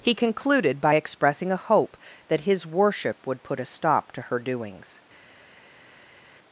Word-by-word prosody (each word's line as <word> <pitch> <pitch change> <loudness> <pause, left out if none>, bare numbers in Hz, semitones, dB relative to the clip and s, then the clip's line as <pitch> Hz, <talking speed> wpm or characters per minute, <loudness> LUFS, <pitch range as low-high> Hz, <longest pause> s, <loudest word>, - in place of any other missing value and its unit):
He 240 0 +4
concluded 235 - +1
by 150 -1 +5
expressing 150 +3 +2
a 190 - +1
hope 210 +3 +2 0.3
that 160 -1 +1
his 190 0 +1
worship 195 -1 0
would 130 -1 -5
put 140 -2 -6
a 125 - -5
stop - - +1
to - - -10
her 125 - -3
doings. 120 -6 -6
155 Hz, 145 wpm, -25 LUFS, 130-200 Hz, 0.3 s, by